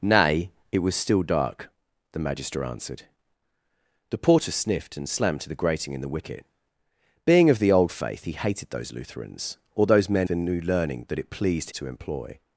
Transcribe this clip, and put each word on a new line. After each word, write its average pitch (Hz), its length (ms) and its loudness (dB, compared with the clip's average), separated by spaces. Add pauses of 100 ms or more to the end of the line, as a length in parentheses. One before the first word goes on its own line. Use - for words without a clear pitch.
'Nay, 92 500 4 (200)
it 98 80 2
was 90 160 0
still 101 260 0
dark,' 76 480 -2 (420)
the - 80 -8
magister 67 440 -6
answered. 62 400 -10 (1040)
The 113 80 -4
porter 160 340 4
sniffed - 460 -4
and 69 100 -8
slammed 82 340 -2
to - 80 -14
the 78 60 -6
grating 80 380 -2
in 67 80 -8
the 69 80 -8
wicket. 76 360 -8 (800)
Being 170 240 8
of 120 100 4
the 101 120 4
Old 92 200 4
Faith 53 320 -8
he 85 80 -8
hated - 400 -6
those 60 200 -10
Lutherans 57 680 -12 (180)
or 107 100 4
those 101 240 4
men 95 200 2
the 85 80 0
New 87 240 -2
Learning 82 480 -2
that 69 100 -4
it - 120 -10
pleased 87 400 -2
to - 160 -12
employ. 64 540 -10 (160)